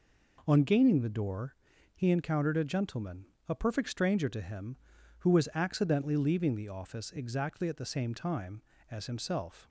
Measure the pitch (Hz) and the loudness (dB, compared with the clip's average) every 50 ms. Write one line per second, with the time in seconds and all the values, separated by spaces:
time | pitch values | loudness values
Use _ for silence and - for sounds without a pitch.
0 | _ _ _ _ _ _ _ - - - 147 147 143 131 202 233 262 262 196 135 | _ _ _ _ _ _ _ -6 2 6 6 6 8 6 6 6 6 6 6 4
1 | 117 113 107 113 104 98 95 95 120 139 _ _ _ _ _ _ _ _ _ - | 2 0 -2 -2 -2 -2 -4 -6 -6 -8 _ _ _ _ _ _ _ _ _ 0
2 | 185 180 175 175 - - 156 151 143 151 151 160 156 135 - 190 202 - - 123 | 2 4 4 2 2 0 0 0 2 2 0 0 0 0 -2 -2 -2 -2 -4 -6
3 | 104 92 87 92 98 _ _ _ _ - 160 _ - 233 233 285 233 - - - | -6 -6 -8 -12 -16 _ _ _ _ -8 -6 _ -2 0 0 0 -4 -4 -2 0
4 | 185 185 208 196 151 123 - 110 92 85 110 98 95 113 135 - - - - - | 2 2 2 2 0 -2 -4 -6 -6 -6 -8 -8 -8 -10 -12 -14 -18 -20 -20 -20
5 | - - - - - 180 175 170 143 - - 160 175 185 - - 208 165 151 143 | -20 -20 -20 0 2 4 4 4 4 2 -2 -2 -2 -2 -2 -4 0 2 2 0
6 | 139 151 147 147 139 143 170 185 175 151 117 104 107 101 95 95 92 - - 113 | 0 0 0 2 2 2 0 2 0 0 0 -2 -4 -8 -10 -10 -10 -10 -10 -10
7 | 107 - - 151 123 117 117 135 139 156 - - 180 165 151 - 127 - - 139 | -10 -10 -10 -10 -8 -6 -4 -4 -4 -4 -6 -6 -6 -6 -4 -6 -8 -6 -4 -4
8 | 123 117 117 - - 175 170 120 92 90 104 110 _ _ _ _ _ _ 120 107 | -2 -2 -4 -4 -4 -4 -4 -4 -6 -8 -12 -14 _ _ _ _ _ _ -12 -10
9 | - - 120 113 - - 185 143 90 82 - - - _ | -8 -8 -8 -8 -6 -4 -4 -4 -4 -8 -14 -20 -20 _